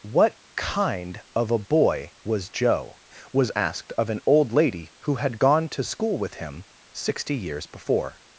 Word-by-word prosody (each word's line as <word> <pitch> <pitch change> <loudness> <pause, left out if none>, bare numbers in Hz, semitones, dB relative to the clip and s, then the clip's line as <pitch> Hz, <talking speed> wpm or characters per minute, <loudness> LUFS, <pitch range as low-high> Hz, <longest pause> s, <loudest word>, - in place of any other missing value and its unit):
'What 105 - +4 0.2
kind 90 0 -2
of 115 0 +1
a 115 - +3
boy 100 - +2
was 105 -4 -2
Joe?' - - 0 0.3
was - - +2
asked - - -2
of 115 -1 +1
an 110 -1 -2
old 145 -4 +6
lady 115 - +2
who 145 - 0
had 135 -4 -2
gone 150 +6 +5
to 135 - -3
school 220 - -2
with - - -5
him 80 +3 -10 0.3
sixty 145 - -2
years 75 - -6
before. - - -3
115 Hz, 165 wpm, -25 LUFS, 90-145 Hz, 0.3 s, old